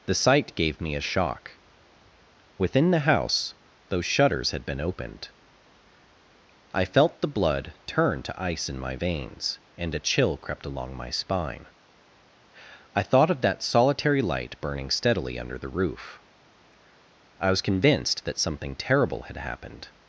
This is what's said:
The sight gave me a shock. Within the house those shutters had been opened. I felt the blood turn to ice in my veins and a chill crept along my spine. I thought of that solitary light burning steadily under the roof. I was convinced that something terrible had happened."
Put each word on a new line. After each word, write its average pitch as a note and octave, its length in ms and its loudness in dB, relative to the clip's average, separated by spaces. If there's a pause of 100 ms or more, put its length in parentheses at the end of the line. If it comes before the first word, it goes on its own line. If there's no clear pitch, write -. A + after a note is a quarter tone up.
The F#2+ 100 0
sight C3+ 400 2
gave D#2 260 0
me D#2 140 -2
a C#2+ 60 -2
shock. - 580 -2 (960)
Within C3+ 340 4
the E3 100 4
house B2 520 2 (360)
those F2+ 160 -2
shutters F#2 460 2
had C#2 140 -6
been C#2 140 -4
opened. C#2+ 500 -6 (1400)
I F#2 120 2
felt D3 360 4
the F3 60 0
blood E2 460 0 (120)
turn G2+ 380 0
to - 200 -8
ice F2 260 -4
in C2 100 -6
my C2 160 -6
veins D2 640 -4 (180)
and E2+ 180 -4
a D2+ 60 -4
chill F#2+ 360 2
crept - 300 -10
along C2 300 -8
my B1 140 -10
spine. D#2+ 560 -4 (1300)
I G2+ 80 4
thought C#3 280 6
of C#3 120 0
that G2+ 200 0
solitary C#3 600 2
light C2 380 -2
burning C#2 300 -4
steadily C#2+ 480 0
under B1 200 -8
the C2+ 100 -8
roof. D#2+ 520 -2 (1160)
I F#2+ 120 2
was F#2+ 120 2
convinced G2 640 2
that C#2+ 140 -4
something C#2+ 380 -4
terrible A2+ 480 0
had C2 120 -12
happened." - 540 -12 (200)